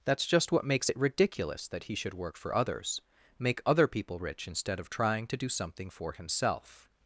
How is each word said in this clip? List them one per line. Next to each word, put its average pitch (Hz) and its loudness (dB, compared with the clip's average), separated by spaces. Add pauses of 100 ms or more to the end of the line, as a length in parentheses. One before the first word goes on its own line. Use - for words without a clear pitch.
"That's - 2
just - 4
what 170 4
makes 135 2
it - 2
ridiculous 127 0
that 87 -8
he 107 -4
should 95 -4
work 90 -8
for - -4
others, 101 0 (360)
make 123 0
other 151 6
people 92 -4
rich 78 -6
instead 87 -4
of 85 -10
trying 110 0
to - -4
do 127 -4
something - -6
for 82 -6
himself. - -4 (160)